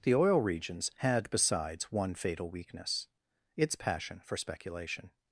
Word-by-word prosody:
The 125 -1 +6
Oil 185 +4 +7
Regions 85 - -1
had, 125 -3 +2
besides, 80 +5 +3
one 95 -4 0
fatal 85 0 -4
weakness 85 0 -4 0.5
its - - +3
passion - - -4
for - - -5
speculation. 85 -1 -6
90 Hz, 135 wpm, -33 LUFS, 85-125 Hz, 0.5 s, Oil